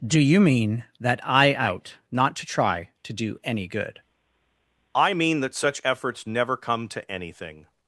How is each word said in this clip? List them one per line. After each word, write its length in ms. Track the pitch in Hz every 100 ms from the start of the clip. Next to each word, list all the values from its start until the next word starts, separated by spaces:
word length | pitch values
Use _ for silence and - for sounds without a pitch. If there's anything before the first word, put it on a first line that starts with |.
"Do 140 | 113 151
you 200 | 139 185
mean 460 | 185 127 107 113 - _
that 200 | 120 120
I 300 | - 131 143
out 440 | 131 113 90 - - _
not 260 | 123 135 -
to 80 |
try 460 | - - 110 87 - _
to 100 | -
do 260 | 107 110 -
any 240 | - 113 90
good?" 340 | 110 - - _ _ _ _ _ _ _ _ _
"I 180 | 131 170
mean 280 | 185 165 156
that 140 | 131
such 260 | - 147 139
efforts 420 | 131 131 131 117 -
never 300 | 117 123 127
come 320 | - 117 113
to 200 | - -
anything." 560 | 95 87 80 85 78 78 _